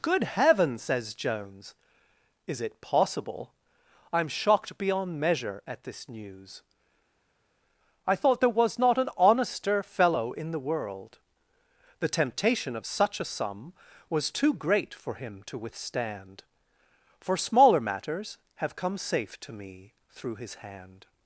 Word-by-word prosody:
"Good 365 +3 +2
Heaven!" 170 - +4
says 115 -4 -3
Jones, 100 -4 -6 0.7
"is - - -5
it - - -7
possible? - - -1 0.6
I 170 - +4
am 155 - -4
shocked 210 +9 +2
beyond 190 -5 -2
measure 155 - -1
at - - -10
this - - -11
news. 95 -4 -14 1.5
I 190 - +4
thought 255 +4 +3
there 250 - +6
was 235 0 +2
not 250 -1 +5
an 260 0 +1
honester 205 0 +4
fellow 175 - +2
in 160 +1 -8
the 160 - -3
world. 130 -10 -6 0.8
The - - -1
temptation 195 - 0
of 110 - -8
such 205 0 0
a - - -3
sum 110 - -7 0.3
was 155 -3 0
too 295 +1 +2
great 200 +7 0
for - - -9
him 105 -7 -12
to - - -10
withstand; 105 -4 -7 0.8
for 185 +1 -2
smaller 250 - +7
matters 150 - -6 0.2
have 155 - -5
come 185 +2 -4
safe - - -3
to - - -12
me 95 -2 -16 0.2
through 115 -4 -9
his 120 -5 -11
hand. 95 -1 -17
155 Hz, 140 wpm, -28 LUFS, -, 1.5 s, smaller